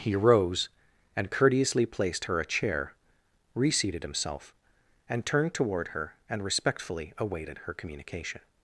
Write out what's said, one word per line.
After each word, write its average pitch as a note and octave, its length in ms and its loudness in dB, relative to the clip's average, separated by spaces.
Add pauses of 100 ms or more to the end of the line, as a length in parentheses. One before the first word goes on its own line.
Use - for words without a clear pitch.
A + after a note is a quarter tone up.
He G#2 140 0
rose G2 540 6 (460)
and G2 140 -2
courteously C3 560 4
placed F#2+ 400 -2
her F2 160 0
a D#2+ 60 -2
chair, D#2 480 -2 (600)
reseated A2 480 0
himself, D2 500 -6 (560)
and A#2+ 160 -4
turned D3+ 280 2
toward F#2+ 360 0
her - 260 -6 (140)
and A2 140 -4
respectfully F#2 760 -2
awaited D#2+ 420 -4
her - 140 -10
communication. D2+ 680 -10 (240)